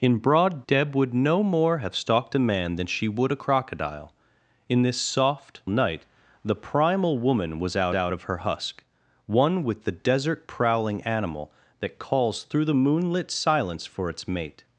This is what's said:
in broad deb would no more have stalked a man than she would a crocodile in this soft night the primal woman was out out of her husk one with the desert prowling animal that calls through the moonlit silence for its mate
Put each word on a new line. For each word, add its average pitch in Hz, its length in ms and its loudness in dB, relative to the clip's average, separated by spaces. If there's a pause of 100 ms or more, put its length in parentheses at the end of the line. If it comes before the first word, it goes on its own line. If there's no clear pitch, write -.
in 123 160 4
broad 151 500 2
deb 139 300 0
would 131 180 0
no 147 260 2
more 165 380 2
have 98 160 -6
stalked 120 400 0
a 135 60 2
man 92 340 2
than 90 140 -4
she - 180 -4
would 120 240 0
a 143 60 0
crocodile 76 760 -4 (560)
in 123 140 4
this 123 180 0
soft - 680 -2
night 98 380 0 (400)
the 107 100 0
primal 165 640 0
woman 104 420 0
was 90 160 -2
out 92 200 0
out 90 200 0
of 90 180 -6
her 90 80 -2
husk - 460 -6 (420)
one 147 380 2
with 110 220 -4
the 90 120 -4
desert 135 480 0
prowling 113 560 0
animal 95 500 -4 (280)
that - 180 -6
calls 123 460 -2
through 151 220 -2
the 139 180 2
moonlit 170 480 0
silence 107 560 -2
for 92 200 -4
its - 200 -8
mate 85 360 -6 (160)